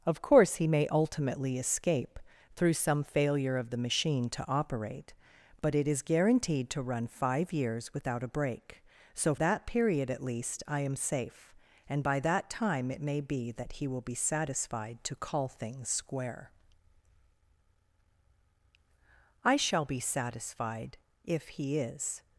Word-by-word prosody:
Of 165 Hz, -2 st, 0 dB
course 250 Hz, -, +9 dB
he 165 Hz, -3 st, +1 dB
may 150 Hz, -2 st, +4 dB
ultimately 140 Hz, -4 st, 0 dB
escape, 130 Hz, -, 0 dB, 0.4 s
through 175 Hz, -2 st, +4 dB
some 145 Hz, -1 st, +2 dB
failure 145 Hz, -2 st, +1 dB
of 125 Hz, -2 st, -4 dB
the 120 Hz, -, -5 dB
machine 120 Hz, +2 st, +1 dB
to 110 Hz, -, -6 dB
operate, 130 Hz, -6 st, -3 dB, 0.5 s
but 150 Hz, -1 st, +1 dB
it 145 Hz, 0 st, +3 dB
is 150 Hz, -3 st, +2 dB
guaranteed 165 Hz, -, +3 dB
to 145 Hz, -, -2 dB
run 120 Hz, -2 st, -3 dB
five 145 Hz, +9 st, -1 dB
years 120 Hz, -6 st, -2 dB
without 130 Hz, -3 st, -4 dB
a -, -, -3 dB
break, 130 Hz, -1 st, -5 dB, 0.3 s
so 155 Hz, -3 st, +2 dB
that 160 Hz, +9 st, +1 dB
period 200 Hz, -, +2 dB
at 130 Hz, -, -5 dB
least 120 Hz, -1 st, -4 dB
I 145 Hz, 0 st, -2 dB
am 135 Hz, -1 st, -2 dB
safe, -, -, -3 dB, 0.3 s
and 145 Hz, +1 st, -2 dB
by 140 Hz, -1 st, +2 dB
that 165 Hz, +6 st, +1 dB
time 140 Hz, -, -1 dB
it 135 Hz, -, -7 dB
may 145 Hz, 0 st, -1 dB
be 135 Hz, -5 st, -4 dB
that 120 Hz, +2 st, -10 dB
he 145 Hz, -, -5 dB
will 130 Hz, -2 st, -4 dB
be 125 Hz, 0 st, -8 dB
satisfied 125 Hz, -5 st, -1 dB
to 140 Hz, -, -3 dB
call 140 Hz, 0 st, -3 dB
things 120 Hz, 0 st, -8 dB
square. 125 Hz, -4 st, -3 dB, 2.9 s
I 250 Hz, +3 st, +7 dB
shall 185 Hz, -, +3 dB
be 135 Hz, -2 st, -4 dB
satisfied 115 Hz, -3 st, -4 dB, 0.3 s
if 165 Hz, -4 st, -2 dB
he 145 Hz, 0 st, -3 dB
is. 130 Hz, -6 st, -3 dB
140 Hz, 150 wpm, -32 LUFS, 125-155 Hz, 2.9 s, course